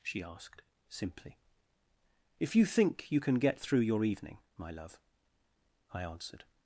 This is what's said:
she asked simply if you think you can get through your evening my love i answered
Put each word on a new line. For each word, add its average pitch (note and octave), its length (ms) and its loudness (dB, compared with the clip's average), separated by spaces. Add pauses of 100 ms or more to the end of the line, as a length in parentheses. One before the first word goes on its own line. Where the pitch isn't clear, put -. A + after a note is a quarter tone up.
she - 220 -8
asked - 380 -16 (280)
simply - 480 -10 (1000)
if D#3 160 -2
you A3 100 8
think - 460 2
you D3 80 4
can C#3 160 2
get C3 240 2
through C3 220 2
your A2 220 2
evening - 360 -2 (180)
my E2 140 -10
love D#2+ 280 -14 (920)
i F2+ 100 -6
answered - 420 -12 (200)